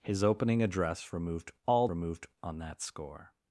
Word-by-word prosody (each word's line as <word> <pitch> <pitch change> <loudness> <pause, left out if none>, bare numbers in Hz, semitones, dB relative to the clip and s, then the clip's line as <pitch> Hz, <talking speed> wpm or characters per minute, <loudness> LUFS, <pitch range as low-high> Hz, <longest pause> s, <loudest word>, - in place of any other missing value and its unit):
His 100 -1 0
opening 115 +2 +5
address 95 -3 0
removed 85 -1 -4 0.2
all 120 0 +7
removed 85 -2 -5
on 80 -2 -7
that 80 -1 -10
score. - - -9
90 Hz, 155 wpm, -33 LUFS, 85-105 Hz, 0.2 s, all